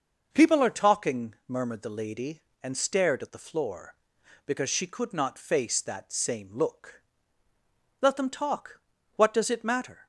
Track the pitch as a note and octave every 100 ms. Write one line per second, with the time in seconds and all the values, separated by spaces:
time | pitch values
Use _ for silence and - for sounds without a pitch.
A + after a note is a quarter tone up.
0 | _ _ _ - D#4 D#4 A#3+ - G#3 G#3
1 | E3 B2+ A2+ - - B2+ B2 A2 A#2 G#2+
2 | A2 G#2+ C3+ D#3+ _ _ C3 C3 - G3
3 | F3+ B2+ A2+ - - D#3 B2 E2+ D2+ _
4 | _ _ _ - - C#3 C3 - F3+ -
5 | A#3 E3+ C3 - - D#3 A2+ - - G2
6 | _ - - A#2 F#2+ G#2+ D#3 - - -
7 | _ _ _ _ _ _ _ _ _ _
8 | C4+ C4+ C4 - D4 A3 - - _ _
9 | _ - G#3+ A3+ G#3 A#3 A3 B3 B3 -